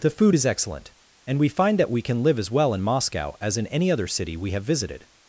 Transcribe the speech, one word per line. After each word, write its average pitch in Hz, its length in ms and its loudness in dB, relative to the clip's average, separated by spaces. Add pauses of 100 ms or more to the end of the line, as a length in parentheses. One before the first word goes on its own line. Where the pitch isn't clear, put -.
The 156 80 2
food 208 260 4
is 139 120 2
excellent, 95 480 -4 (320)
and 135 120 -2
we 147 120 2
find 202 280 2
that 180 120 2
we 120 100 0
can 120 240 -2
live 147 140 4
as 98 120 -4
well 135 220 2
in 95 80 -2
Moscow 98 640 -2
as 104 160 -2
in 110 80 -4
any 175 260 0
other 104 160 -2
city 82 300 -4
we 95 140 -4
have 98 120 -4
visited. 107 440 -4 (200)